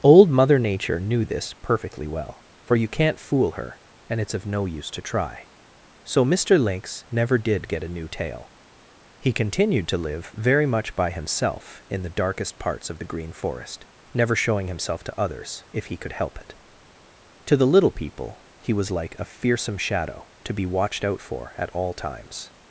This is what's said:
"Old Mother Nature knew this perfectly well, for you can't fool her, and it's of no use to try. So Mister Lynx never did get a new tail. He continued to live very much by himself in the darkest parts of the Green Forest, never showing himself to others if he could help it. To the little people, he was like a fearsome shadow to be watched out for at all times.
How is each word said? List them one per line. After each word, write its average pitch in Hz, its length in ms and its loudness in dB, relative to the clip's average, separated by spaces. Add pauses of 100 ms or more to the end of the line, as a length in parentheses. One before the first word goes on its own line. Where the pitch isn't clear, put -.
"Old 170 280 12
Mother 135 260 6
Nature 98 420 0
knew 110 260 0
this - 280 -6
perfectly - 540 -4
well, 76 400 -8 (160)
for 123 120 4
you 113 120 0
can't 156 320 0
fool 123 320 0
her, 62 300 -10 (280)
and 113 100 -2
it's 110 140 -4
of 101 140 -6
no 101 180 -2
use 80 240 -6
to - 120 -10
try. - 480 -6 (540)
So 131 220 2
Mister 180 320 4
Lynx 101 540 -2
never 117 260 2
did 107 300 0
get 82 160 -4
a 85 60 -8
new 85 180 -8
tail. 71 440 -10 (680)
He 131 120 2
continued 117 580 0
to 87 100 -2
live 78 340 -6
very 131 320 2
much 113 300 -2
by 90 160 0
himself - 760 -4
in 92 140 -4
the 90 80 -6
darkest 95 480 -4
parts - 320 -4
of 82 80 -8
the - 80 -10
Green 82 260 -8
Forest, 65 540 -8 (260)
never 117 240 2
showing 101 320 0
himself 85 360 -6
to - 180 -6
others 78 500 -6
if 110 140 -6
he 90 120 -8
could - 160 -10
help - 260 -6
it. - 160 -20 (880)
To 147 120 6
the 131 100 6
little 165 240 6
people, - 560 -8 (120)
he - 140 -2
was 101 160 0
like 85 300 -4
a 101 60 -4
fearsome 117 520 -2
shadow - 520 -4 (160)
to - 80 -6
be 98 120 -2
watched 92 400 -2
out 101 160 -2
for - 380 -10
at - 100 -6
all 90 240 -4
times. - 600 -12 (160)